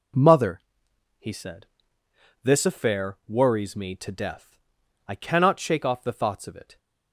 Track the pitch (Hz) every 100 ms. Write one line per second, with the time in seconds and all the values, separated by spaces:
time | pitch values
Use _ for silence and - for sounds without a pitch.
0 | _ 131 147 160 107 85 _ _ _ _
1 | _ _ 113 101 95 87 - _ _ _
2 | _ _ _ _ - 139 190 - 120 101
3 | 95 101 - 110 131 110 101 104 95 95
4 | - 95 98 - _ _ _ _ _ _
5 | - 101 - 165 185 - - 160 135 123
6 | 123 - 110 95 - 98 - - _ _
7 | _